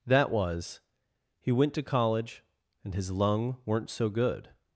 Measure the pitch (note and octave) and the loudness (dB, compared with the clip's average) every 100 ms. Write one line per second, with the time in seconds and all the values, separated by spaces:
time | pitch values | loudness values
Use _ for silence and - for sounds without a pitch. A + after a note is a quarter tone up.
0 | B2 C3 C3 A2 F2+ E2+ - - _ _ | 4 4 4 0 0 -2 -8 -16 _ _
1 | _ _ _ _ - B2 C#3+ - C3+ C3+ | _ _ _ _ 0 2 2 0 -2 0
2 | A2+ A2 A#2 - _ _ _ _ G#2+ F2+ | 2 0 -4 -14 _ _ _ _ -6 -4
3 | F#2+ F#2+ G2+ G#2+ A#2+ B2+ - A2 A2 - | -4 2 2 2 -2 -6 -2 -2 -4 -4
4 | A2 G#2 B2 G#1 - - _ | -2 0 -2 -2 -10 -20 _